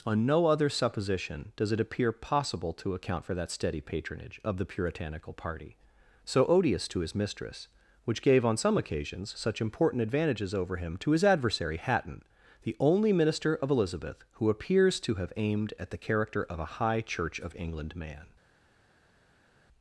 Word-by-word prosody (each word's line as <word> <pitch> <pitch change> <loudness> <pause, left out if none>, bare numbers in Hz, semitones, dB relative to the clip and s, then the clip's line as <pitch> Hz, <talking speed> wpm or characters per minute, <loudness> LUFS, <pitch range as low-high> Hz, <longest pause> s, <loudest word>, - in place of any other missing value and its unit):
On 110 0 +2
no 160 +5 +5
other 155 -1 +5
supposition 100 - -2
does 110 -1 -1
it 110 - +1
appear 115 +1 +1
possible 140 - -2
to 95 +3 -5
account - - -5
for - - -5
that - - -5
steady - - -3
patronage - - -8
of 105 -3 -2
the 100 - -2
puritanical 80 -3 -6
party, - - -10 0.5
so 130 - +5
odious 180 +1 +4
to 90 - -3
his 80 - -5
mistress, 105 0 -5 0.4
which 115 -1 -2
gave 130 -2 +7
on 115 -2 +3
some 205 - +3
occasions 85 +7 -6
such 110 -1 -3
important 120 +3 +1
advantages 115 - 0
over 90 -1 -2
him 85 -1 -7
to 150 - 0
his 160 +4 +4
adversary 120 - +4
Hatton, 80 - -2 0.4
the - - -4
only 195 +9 +5
minister 155 -2 +3
of 135 -2 -3
Elizabeth 125 -10 -1
who 110 - +1
appears 185 - +4
to 120 -10 -2
have 90 -3 -6
aimed 105 0 -1
at - - -11
the - - -8
character 110 -1 -1
of 85 -1 -9
a 80 - -8
high 110 -1 +1
church 115 - -4
of - - -10
England 80 -1 -8
man. 75 -3 -12
110 Hz, 175 wpm, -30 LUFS, 90-145 Hz, 0.5 s, gave